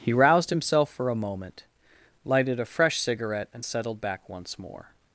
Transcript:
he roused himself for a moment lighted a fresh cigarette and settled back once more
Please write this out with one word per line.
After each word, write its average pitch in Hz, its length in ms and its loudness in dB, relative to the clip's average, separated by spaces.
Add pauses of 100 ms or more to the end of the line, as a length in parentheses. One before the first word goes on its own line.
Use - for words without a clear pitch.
he 117 120 0
roused 147 360 6
himself 156 420 2
for 127 200 -4
a 120 60 -2
moment 98 500 -8 (600)
lighted 131 360 2
a 117 40 -2
fresh - 360 0
cigarette 107 520 -4
and 120 140 -12
settled 113 380 -6
back 95 260 -8
once 90 320 -12
more 52 300 -16 (240)